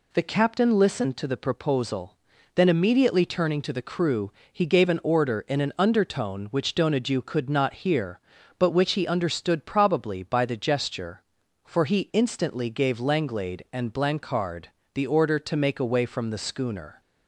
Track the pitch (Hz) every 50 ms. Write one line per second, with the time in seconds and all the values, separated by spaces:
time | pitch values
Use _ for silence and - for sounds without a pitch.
0 | _ _ _ 175 170 - - 190 220 226 - - 240 240 226 196 196 196 - -
1 | 247 135 127 - - 135 127 - - 135 120 _ - 151 139 127 120 - 113 95
2 | 90 - _ _ _ _ _ _ _ _ _ - 180 180 175 165 180 214 247 262
3 | 269 - - 185 175 - - - 170 156 151 147 - - 123 127 - - - -
4 | 175 156 127 107 101 98 _ _ - _ _ - 180 143 190 180 185 180 170 -
5 | - 156 165 160 151 131 113 104 - - 139 139 143 139 - - 185 220 226 226
6 | 190 _ - 143 113 98 95 98 101 104 113 139 - - - 180 165 156 151 135
7 | 120 139 135 131 - - - 160 131 127 147 143 135 - - - - 190 165 123
8 | 101 90 87 - _ _ _ - - - _ _ 180 175 147 180 190 - - 202
9 | 175 - 170 180 170 160 - - _ 180 170 151 _ - - 214 202 202 180 131
10 | - 110 95 92 92 _ - 120 123 120 123 104 - - 147 135 - - - -
11 | 90 85 92 - _ _ _ _ _ _ _ _ _ _ - 175 156 131 202 196
12 | - _ - 208 240 226 - - 175 143 - 123 123 117 113 - 139 131 123 110
13 | 120 139 147 156 156 135 117 104 95 90 90 87 - _ - 127 123 113 110 135
14 | 143 143 151 151 - - 135 113 98 90 85 85 82 - _ _ _ _ _ 131
15 | 139 120 147 156 160 151 156 147 - - 170 151 143 139 135 - 135 117 123 123
16 | 123 113 - 127 117 113 107 101 - - - - 131 123 107 90 78 76 - _
17 | _ _ _ _ _